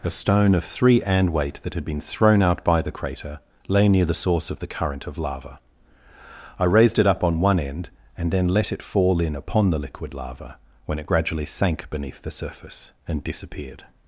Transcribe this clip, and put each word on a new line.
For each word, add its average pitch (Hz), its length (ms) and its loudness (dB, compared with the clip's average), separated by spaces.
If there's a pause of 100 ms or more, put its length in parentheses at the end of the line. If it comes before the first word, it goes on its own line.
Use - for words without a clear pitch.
A 92 60 -2
stone 101 460 4
of 82 80 0
three 123 400 4
and 95 280 2
weight 73 300 -4
that - 140 -10
had 78 100 -6
been 76 160 -4
thrown 107 400 4
out 87 220 2
by 82 180 4
the 78 100 -6
crater, 73 480 -10 (280)
lay 101 200 4
near 95 180 4
the 82 100 0
source 85 340 0
of 76 100 -6
the 90 60 -8
current 71 400 -6
of 76 140 -8
lava. 69 400 -8 (1000)
I 92 60 -2
raised 107 340 6
it 104 80 4
up 95 180 2
on 82 160 2
one 95 200 2
end 73 320 -6 (260)
and 85 140 -2
then 92 160 2
let 101 240 0
it - 100 -8
fall 92 400 0
in 78 140 -2
upon 98 340 0
the 80 80 0
liquid 73 380 -10
lava, 65 420 -12 (300)
when 76 100 -2
it 76 100 -10
gradually 80 400 0
sank - 440 -2
beneath 71 340 -8
the 80 80 -8
surface - 600 -12 (160)
and 78 160 -4
disappeared. - 580 -8 (240)